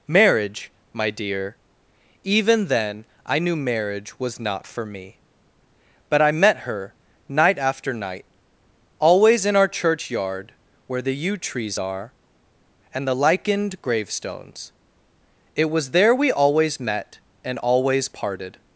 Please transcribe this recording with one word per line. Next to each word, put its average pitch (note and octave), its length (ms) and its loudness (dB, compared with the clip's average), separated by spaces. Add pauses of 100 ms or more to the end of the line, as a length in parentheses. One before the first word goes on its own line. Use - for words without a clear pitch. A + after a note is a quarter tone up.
Marriage? C#3+ 640 2 (220)
My A2 160 0
dear, G2+ 480 -4 (640)
even G#3 440 2
then A2 380 -2 (200)
I D3 140 0
knew F3 160 0
marriage A2 640 -4
was B2 200 -4
not G#2 280 -4
for A#2 180 -8
me. G2+ 340 -14 (880)
But D3 120 2
I D3+ 100 4
met F3 280 2
her G2+ 360 -10 (320)
night D#3 300 2
after C3+ 360 -2
night, G2 320 -8 (760)
always F#3+ 460 6
in G3+ 100 2
our G3 120 6
churchyard G#2 880 -4 (320)
where B2+ 140 -4
the C3 140 -2
yew F3 220 -4
trees G#2+ 420 -6
are F#2+ 380 -6 (760)
and C3+ 140 -4
the C3 80 0
lichened F#3+ 680 0
gravestones. G#2 920 -6 (840)
It D#3 140 2
was D3+ 220 -2
there G3+ 240 6
we C#4 160 0
always D3 480 2
met G#2+ 400 -6 (240)
and B2+ 160 -6
always B2+ 500 2
parted. F#2+ 520 -8 (160)